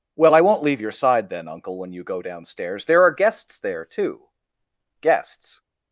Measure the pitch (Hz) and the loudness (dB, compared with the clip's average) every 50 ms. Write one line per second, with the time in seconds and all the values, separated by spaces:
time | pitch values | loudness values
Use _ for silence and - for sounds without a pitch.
0 | _ _ _ - 160 156 151 160 170 196 214 160 151 147 143 113 107 107 101 - | _ _ _ 4 6 8 8 8 6 6 2 2 0 -2 -2 0 -4 -8 -4 0
1 | 139 127 123 117 104 90 92 87 82 80 80 85 - 95 92 92 92 92 90 90 | 2 2 2 2 0 -4 -10 -10 -10 -12 -14 -12 -10 -10 -10 -10 -10 -12 -12 -14
2 | 87 - 95 90 87 90 87 85 85 - - - 90 87 98 101 - - 160 170 | -10 -8 -8 -8 -8 -10 -12 -12 -14 -16 -12 -10 -8 -8 -8 -8 -2 2 4 4
3 | 185 175 147 - 190 220 214 - - _ - - - 101 90 82 82 _ - - | 4 4 4 2 0 0 0 -2 -14 _ -16 -10 -8 -8 -8 -8 -10 _ -6 -4
4 | 202 143 - - _ _ _ _ _ _ _ _ _ _ _ _ _ _ _ _ | -4 -4 -4 -10 _ _ _ _ _ _ _ _ _ _ _ _ _ _ _ _
5 | - 156 151 98 - - - - - - - _ _ _ _ _ _ _ | 0 0 0 0 -2 -10 -18 -16 -16 -18 -18 _ _ _ _ _ _ _